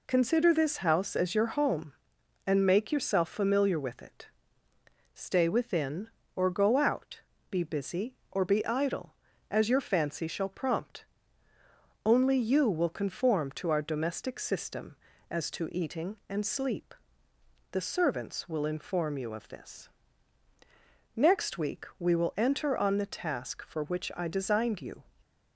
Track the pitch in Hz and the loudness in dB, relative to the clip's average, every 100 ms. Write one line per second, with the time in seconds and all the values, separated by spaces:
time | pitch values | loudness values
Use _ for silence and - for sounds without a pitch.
0 | - 254 247 320 339 320 311 - 185 160 | 2 2 4 4 4 4 0 0 2 2
1 | 202 - 180 214 226 294 294 156 160 _ | 0 -2 0 0 0 0 0 0 -6 _
2 | _ _ _ _ - 196 190 196 208 294 | _ _ _ _ 0 2 6 4 2 -4
3 | - 185 165 - 196 202 202 165 135 - | 0 0 0 0 2 4 2 2 -2 -8
4 | - _ - _ _ _ _ _ _ _ | -18 _ -20 _ _ _ _ _ _ _
5 | _ - - 180 170 214 240 170 135 156 | _ -18 0 2 4 2 0 -2 0 -4
6 | 220 _ _ - 185 185 202 254 262 131 | -8 _ _ -2 0 4 4 4 2 -2
7 | - - _ _ _ 185 165 151 135 170 | -10 -20 _ _ _ -4 -2 -4 -4 -4
8 | 240 _ _ 196 175 208 - 247 285 131 | -6 _ _ -2 2 2 2 0 0 -2
9 | - _ _ _ _ 214 214 262 - 180 | -8 _ _ _ _ 0 2 2 2 0
10 | 147 - 160 - 196 - 262 196 - - | 0 -2 -6 -4 -6 -2 -2 -2 -2 -20
11 | _ _ _ _ _ _ _ _ _ _ | _ _ _ _ _ _ _ _ _ _
12 | 214 247 262 269 220 285 262 160 165 - | 4 4 4 2 2 2 4 2 -2 0
13 | 202 - 254 190 139 - 175 151 147 151 | -4 0 2 2 -2 -4 0 0 0 -2
14 | 160 - - 247 - 185 - - - - | -2 -4 -8 -8 -4 -4 -4 -10 -10 -18
15 | _ _ _ 170 - - 170 185 160 165 | _ _ _ -6 -6 -6 -6 -4 -4 -4
16 | 175 220 _ 202 208 - 269 180 _ - | -8 -10 _ -6 -4 -4 -2 -4 _ -20
17 | _ _ _ _ - _ _ 185 - - | _ _ _ _ -20 _ _ -6 -4 2
18 | 339 127 117 - - 160 151 156 - 185 | 2 2 -6 -10 -6 -2 -2 -2 -2 -2
19 | 156 143 117 110 - - - - - _ | 0 -2 -4 -6 -10 -16 -16 -20 -20 _
20 | _ _ _ _ _ _ - _ _ _ | _ _ _ _ _ _ -20 _ _ _
21 | _ - 294 392 - - 147 - - - | _ 2 4 4 0 -4 -4 -4 -14 -2
22 | 175 170 170 - 247 277 294 254 202 202 | 2 2 2 0 0 0 -2 0 2 0
23 | 202 - 170 127 127 - - 156 151 175 | -2 -6 -4 -4 -6 -12 -8 -6 -4 -4
24 | - - 170 190 190 214 240 208 120 - | -4 -6 -4 -4 0 0 2 -2 -6 -10
25 | - _ _ _ _ | -16 _ _ _ _